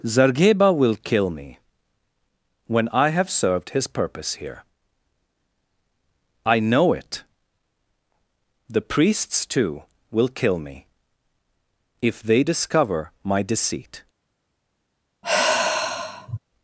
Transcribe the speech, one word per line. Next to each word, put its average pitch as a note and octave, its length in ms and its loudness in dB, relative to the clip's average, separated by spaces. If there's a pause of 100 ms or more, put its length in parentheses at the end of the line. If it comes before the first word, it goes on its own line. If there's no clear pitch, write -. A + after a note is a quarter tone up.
Zargheba D#3+ 680 4
will B2 200 2
kill G2+ 340 0
me C#2+ 300 -12 (1040)
when A2+ 260 0
I C3+ 180 2
have F3 200 0
served F2+ 420 0
his C3+ 140 -2
purpose - 500 -6
here B1+ 280 -14 (1800)
I A2+ 160 2
know B2 320 2
it! - 320 -8 (1400)
The A2 140 -2
priests, - 640 -2
too, E2 380 -2 (260)
will A2+ 180 2
kill A#2 300 -2
me C#2+ 300 -14 (1120)
if A#2 220 -2
they A2 180 4
discover C#3 720 -2 (140)
my G2 160 0
deceit. G2 600 -6 (2500)